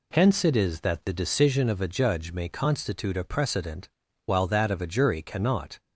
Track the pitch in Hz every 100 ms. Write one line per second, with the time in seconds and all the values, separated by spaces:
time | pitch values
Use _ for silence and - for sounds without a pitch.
0 | _ - 196 - 170 123 95 80 90 85
1 | - 87 90 - 147 131 123 95 95 -
2 | 123 85 80 87 85 - 151 147 - 101
3 | 101 92 90 - 139 98 87 80 - _
4 | _ _ - 95 92 107 107 90 85 101
5 | 139 80 - 95 113 113 - - _